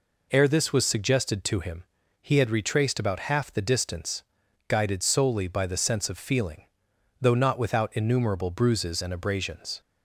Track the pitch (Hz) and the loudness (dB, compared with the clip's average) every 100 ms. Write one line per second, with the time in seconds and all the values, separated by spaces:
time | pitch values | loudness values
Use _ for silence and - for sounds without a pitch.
0 | _ _ _ 135 143 156 - 135 - 113 | _ _ _ 4 4 4 2 0 0 -2
1 | 101 131 - 101 - 101 87 82 - _ | 2 0 0 -4 -2 -2 -4 -10 -16 _
2 | _ _ - 143 120 110 - 151 135 - | _ _ 0 2 4 0 0 0 0 0
3 | 101 92 - 147 131 - 98 127 - 85 | -2 -2 0 -2 0 -4 0 0 -2 -8
4 | - - _ _ _ _ _ 110 107 95 | -8 -10 _ _ _ _ _ 0 0 0
5 | - - 135 110 90 98 92 92 - 110 | 0 2 2 0 -2 -4 -4 -2 -2 -2
6 | - 92 - 131 92 73 _ _ _ _ | -4 -8 -2 -2 -2 -8 _ _ _ _
7 | _ _ 127 120 135 123 117 117 110 120 | _ _ 2 4 2 0 0 0 0 0
8 | 110 127 117 92 90 87 120 110 87 82 | 2 2 2 0 -4 2 2 2 -2 -4
9 | 90 90 101 98 92 78 - - _ _ | -6 -4 -4 -4 -4 -10 -12 -12 _ _